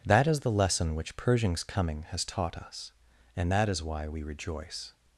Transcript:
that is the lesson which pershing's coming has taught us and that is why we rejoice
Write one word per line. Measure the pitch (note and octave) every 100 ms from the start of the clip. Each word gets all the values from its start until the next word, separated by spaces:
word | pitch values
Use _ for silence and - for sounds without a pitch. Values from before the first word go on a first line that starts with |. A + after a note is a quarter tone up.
that | - G#2+ D3
is | D3+
the | B2
lesson | G#2 F#2+ - E2
which | D#2 -
pershing's | - - B2 A2 E2+
coming | - - E2+ D2+ -
has | F#2+
taught | - - E2+ -
us | G2+ - - _ _ _ _
and | - F2
that | G2 G#2+
is | F2
why | D#2+ D#2 D2+
we | D#2
rejoice | D2+ D2 - D#2 D#2 - - _ _